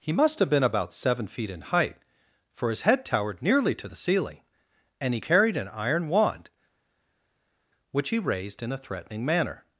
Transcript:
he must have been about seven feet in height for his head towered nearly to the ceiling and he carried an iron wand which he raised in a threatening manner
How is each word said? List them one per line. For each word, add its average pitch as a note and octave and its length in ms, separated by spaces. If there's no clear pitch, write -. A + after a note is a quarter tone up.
he D#3 100
must C#4+ 280
have D#3+ 100
been C#3 140
about G#2+ 300
seven A#2+ 340
feet G#2+ 240
in E2+ 100
height D#3+ 360
for A#2 200
his A2 100
head - 240
towered G#2 340
nearly G#3 360
to - 120
the F2 120
ceiling F3 420
and B2 120
he A#2 60
carried F#3+ 380
an G2+ 120
iron C3+ 400
wand D3+ 420
which C#3+ 200
he A3+ 80
raised G2+ 420
in A#2 100
a C3+ 60
threatening G#2+ 480
manner D3 400